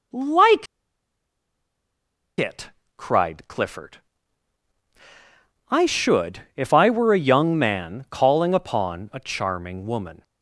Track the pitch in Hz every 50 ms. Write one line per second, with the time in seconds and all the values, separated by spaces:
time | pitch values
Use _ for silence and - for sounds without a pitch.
0 | _ _ - 247 269 285 311 349 403 453 440 - - - _ _ _ _ _ _
1 | _ _ _ _ _ _ _ _ _ _ _ _ _ _ _ _ _ _ _ _
2 | _ _ _ _ _ _ _ - 131 92 - - - - _ _ _ _ _ -
3 | - - 123 101 87 82 80 76 - _ - - 104 - - - 76 - - -
4 | _ _ _ _ _ _ _ _ _ _ _ _ _ _ _ _ _ _ _ _
5 | - - - - _ _ _ _ _ _ _ _ _ _ 240 311 359 - - -
6 | - 254 175 98 85 85 95 - - _ _ - 131 - 151 151 180 233 233 226
7 | 233 226 208 190 147 131 127 135 156 165 165 160 131 107 101 95 87 85 92 123
8 | 135 _ - - 139 131 143 160 170 175 185 180 - - - 110 95 90 85 87
9 | 104 104 - 131 _ - - - 110 95 92 90 87 90 92 92 95 107 120 113
10 | 95 82 80 - _ _ _ _